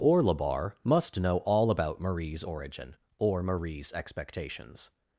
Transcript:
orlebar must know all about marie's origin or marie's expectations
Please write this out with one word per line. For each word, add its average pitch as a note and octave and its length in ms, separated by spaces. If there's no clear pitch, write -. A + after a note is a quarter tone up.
orlebar F2 720
must C#3 360
know F2+ 200
all G#2+ 300
about D#2+ 320
marie's E2 420
origin D2+ 540
or G2 260
marie's E2+ 480
expectations - 960